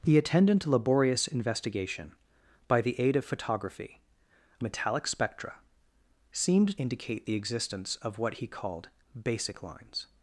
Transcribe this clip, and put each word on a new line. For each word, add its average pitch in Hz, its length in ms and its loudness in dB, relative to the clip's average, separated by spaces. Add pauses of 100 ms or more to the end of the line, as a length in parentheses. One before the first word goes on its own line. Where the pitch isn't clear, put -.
The 151 140 6
attendant 190 480 6
laborious 131 600 4
investigation, 107 840 -4 (540)
by 120 140 4
the 120 180 -2
aid 131 160 4
of 135 80 2
photography, - 760 -6 (600)
metallic 113 440 -4
spectra, - 500 -4 (760)
seemed 196 480 2
indicate 117 480 -6
the 110 80 -2
existence 104 640 -6
of 107 200 -8
what 113 180 -4
he - 120 -10
called 90 420 -8 (340)
"basic 113 400 -4
lines." - 460 -14 (140)